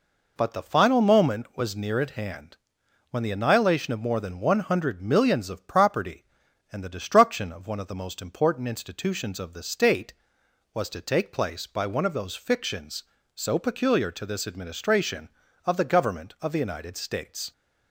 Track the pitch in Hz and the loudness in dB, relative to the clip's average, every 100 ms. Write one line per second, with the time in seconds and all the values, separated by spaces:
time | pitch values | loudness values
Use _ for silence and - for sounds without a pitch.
0 | _ _ _ - 113 101 - 151 214 254 | _ _ _ -4 -4 -4 0 4 6 6
1 | 202 214 156 107 120 - 117 101 104 113 | 8 8 6 0 -6 -6 -4 -2 -2 -2
2 | 143 - 104 76 76 - _ _ _ _ | -2 -6 -8 -10 -16 -20 _ _ _ _
3 | _ 123 113 98 120 214 208 160 - 113 | _ -4 -2 0 4 4 4 2 -2 -4
4 | 117 113 101 90 117 208 180 180 151 90 | -2 -2 -4 -2 2 2 2 0 0 -4
5 | 101 160 254 151 95 92 - - 202 - | 2 4 4 0 -2 -12 0 4 4 2
6 | 90 - _ _ _ _ _ 104 92 90 | -6 -10 _ _ _ _ _ -10 -8 -10
7 | - 208 226 - 92 85 95 104 95 95 | 4 6 6 2 -8 -8 -8 -6 -6 -8
8 | 92 - 92 - 156 139 123 113 - 90 | -8 -10 -14 0 0 0 -6 -6 -10 -6
9 | 190 185 113 92 92 87 - - 240 113 | -6 -4 -6 -8 -10 -10 -12 2 2 2
10 | - _ _ _ _ _ _ 117 110 - | -4 _ _ _ _ _ _ -6 -6 -8
11 | - 143 - - 95 82 - 107 101 117 | 0 0 0 -4 -4 -4 -8 -4 -2 -2
12 | 190 143 95 - - 240 - 92 76 - | -2 -4 -8 -10 -4 -4 -2 -8 -10 -14
13 | _ _ _ - - 143 254 233 262 214 | _ _ _ -8 -2 -2 -2 -2 0 2
14 | 95 - 101 104 107 90 87 82 - 214 | 0 -6 -8 -6 -8 -8 -10 -6 0 0
15 | - - 80 _ _ _ - 180 147 180 | 0 -8 -12 _ _ _ -4 -2 4 4
16 | 131 87 87 - 156 156 113 78 82 - | 4 -4 -12 -8 -4 -2 -4 -6 -10 -10
17 | - 92 76 - - _ _ _ _ | -6 -6 -8 -10 -10 _ _ _ _